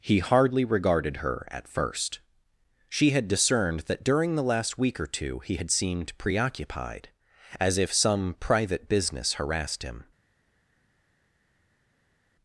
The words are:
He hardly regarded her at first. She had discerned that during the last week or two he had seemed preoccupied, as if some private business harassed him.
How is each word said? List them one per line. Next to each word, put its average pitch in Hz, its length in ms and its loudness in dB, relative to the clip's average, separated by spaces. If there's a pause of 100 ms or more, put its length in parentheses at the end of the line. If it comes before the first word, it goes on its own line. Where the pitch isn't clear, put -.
He 104 140 2
hardly 127 480 4
regarded 87 520 0
her 65 340 -4
at - 160 -12
first. - 520 -4 (720)
She 147 220 4
had 131 160 0
discerned 92 540 2
that - 220 -4
during 160 320 2
the 147 80 0
last 117 340 -2
week 123 220 0
or 76 80 -2
two 65 380 -6
he 95 100 -2
had 82 140 -6
seemed 90 480 -2
preoccupied, 82 920 -4 (500)
as 92 180 4
if 95 160 2
some 98 460 2
private 110 500 0
business 80 440 0
harassed 76 500 -4
him. 60 220 -10 (2500)